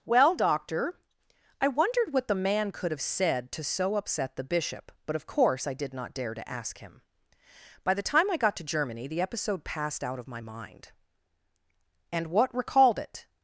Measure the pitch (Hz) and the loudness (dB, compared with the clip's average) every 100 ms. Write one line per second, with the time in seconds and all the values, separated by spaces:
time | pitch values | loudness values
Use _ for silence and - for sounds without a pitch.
0 | - 233 294 349 180 151 - 160 285 - | 4 6 6 6 2 2 0 -4 -4 -6
1 | _ _ _ _ _ _ 285 247 403 494 | _ _ _ _ _ _ 0 4 2 2
2 | 403 262 - 190 190 208 208 - 175 151 | 2 0 0 0 2 0 -2 -2 -2 -2
3 | - - 180 127 127 - 147 - 190 208 | -4 0 2 0 -4 -8 -6 -2 0 0
4 | - - 135 - 131 175 151 107 - - | -2 -4 -2 -4 0 0 0 -8 -14 -12
5 | - 156 - - 220 131 151 131 139 131 | -6 -6 -2 2 4 2 -4 -4 -6 -6
6 | 123 - 120 113 - 123 117 - 98 123 | -8 -6 -6 -6 -8 -8 -10 -12 -16 -18
7 | _ _ _ _ _ - - - - 190 | _ _ _ _ _ -20 -20 -6 -2 -2
8 | - 294 403 330 220 - 151 160 135 117 | 2 2 2 2 2 0 -4 -2 -2 -4
9 | 135 160 185 - - 185 - 160 151 - | -4 -2 -2 -2 -4 -4 -4 -4 -4 -4
10 | 127 131 123 120 110 110 101 - - _ | -6 -6 -8 -10 -10 -10 -12 -14 -20 _
11 | _ _ _ _ _ _ _ _ _ _ | _ _ _ _ _ _ _ _ _ _
12 | _ 170 160 180 254 247 - 269 262 180 | _ -6 0 2 2 0 2 6 6 6
13 | - - - _ | -6 -12 -20 _